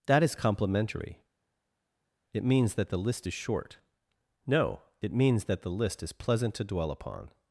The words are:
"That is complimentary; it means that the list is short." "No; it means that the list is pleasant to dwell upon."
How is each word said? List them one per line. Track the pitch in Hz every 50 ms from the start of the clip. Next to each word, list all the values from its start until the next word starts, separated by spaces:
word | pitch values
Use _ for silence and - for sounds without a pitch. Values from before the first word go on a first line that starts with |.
| _
"That | - 139 151 165
is | 151 -
complimentary; | - - 113 104 - 107 95 95 101 110 107 - - - - - _ _ _ _ _ _ _ _ _ _ _ _ _ _ _ _ _ _ _ _ _ _ _
it | - 110
means | - 123 131 131 123 104 -
that | - 98 -
the | 98 90
list | 95 117 120 - -
is | - -
short." | - - - 110 80 - - - _ _ _ _ _ _ _ _ _ _ _ _ _ _
"No; | 127 135 160 123 64 50 - _ _ _ _
it | - 101 -
means | 120 131 135 123 107 -
that | - 95 87
the | - 92
list | 87 104 117 95 - - -
is | 82 -
pleasant | _ - - 117 113 120 110 -
to | - 110
dwell | 101 98 87 80 78
upon." | 71 - - - 50 50 - - _ _ _ _